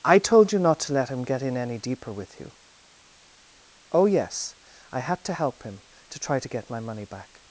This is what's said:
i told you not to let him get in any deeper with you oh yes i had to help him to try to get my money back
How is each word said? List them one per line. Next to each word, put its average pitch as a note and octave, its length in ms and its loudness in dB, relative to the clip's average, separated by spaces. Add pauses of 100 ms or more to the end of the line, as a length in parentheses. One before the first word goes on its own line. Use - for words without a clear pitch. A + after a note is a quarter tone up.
i F3 160 8
told G#3+ 320 6
you G3+ 80 2
not E3 220 4
to - 120 -4
let C3 160 0
him B2+ 140 -6
get B2+ 180 -4
in C3 140 -4
any A#2+ 220 -6
deeper B2 340 -6
with G2 280 -12
you - 140 -16 (1400)
oh F3+ 140 6
yes F3 500 -2 (360)
i C3 80 -6
had D3 260 -4
to F#3+ 80 -6
help D#3 300 -4
him G2 180 -14 (280)
to - 100 -16
try C#3 200 -2
to - 100 -8
get A2+ 200 -8
my A#2 100 -10
money A2 260 -10
back - 340 -18 (120)